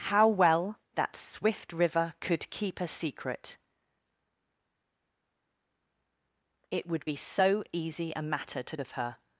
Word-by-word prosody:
How 210 +2 +7
well 185 -1 +4 0.2
that - - 0
swift 215 -3 -1
river 165 -1 +1
could 170 -4 -1
keep 200 -4 -4
a 180 - -1
secret! 155 -4 -2 3.1
It - - -2
would 165 -3 -3
be 150 -2 -3
so 195 +7 +3
easy 165 -1 -3
a 155 - -5
matter 150 -4 -3
to 160 - -7
of 135 -2 -7
her. 120 0 -5
165 Hz, 120 wpm, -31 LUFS, 155-190 Hz, 3.1 s, How